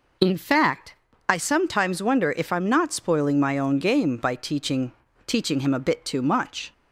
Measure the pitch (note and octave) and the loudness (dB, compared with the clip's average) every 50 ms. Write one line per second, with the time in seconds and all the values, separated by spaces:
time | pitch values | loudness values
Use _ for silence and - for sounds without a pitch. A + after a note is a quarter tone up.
0 | _ _ _ _ F#3+ F#3 F#3+ E3 - - C#4 D4+ D4 D#3 C3+ - - - - _ | _ _ _ _ 2 2 2 -2 0 2 2 4 4 2 0 -4 -12 -20 -20 _
1 | _ _ _ _ _ - F#3+ E3+ - - C#4+ D#4+ F#4 D#4+ - G#3+ F#3+ F#3 F#3 F3+ | _ _ _ _ _ -2 -2 -2 0 0 0 0 0 0 0 0 0 0 -2 -2
2 | G3 A3+ C4+ C4 F#3 D3 - - D#3+ - F#3 F3 F#3 G3+ B3 D#4 F4 - - - | 0 0 2 2 2 0 0 -2 -4 -2 -2 -2 0 2 2 2 2 0 -4 -6
3 | _ - E3 D3+ C#3+ C#3+ C#3+ C#3+ C#3+ C#3 C#3 C#3 C#3 C#3 C#3 C#3 C#3+ F#3+ B3+ D4 | _ 0 0 2 2 2 2 2 2 2 0 0 0 0 0 0 2 2 2 2
4 | A3+ D3 B2 A#2 - B2+ B2+ - - - D3+ C#3+ - - C#3+ C3 C3 B2 - _ | 2 0 -2 0 -2 -4 -4 -4 -6 -6 -6 -4 -2 -2 -2 -2 -2 -4 -8 _
5 | _ _ _ _ _ - - A#3 - - D#3 C3+ C3 C#3+ C3+ B2+ C3+ E3 - - | _ _ _ _ _ -2 -2 -2 -2 0 -2 0 0 0 -2 0 0 -2 -2 -2
6 | _ - - C3+ B2 C#3+ G3+ B3+ - - - - - - _ _ _ _ | _ -6 -4 -2 0 0 0 0 -2 -6 -10 -14 -14 -14 _ _ _ _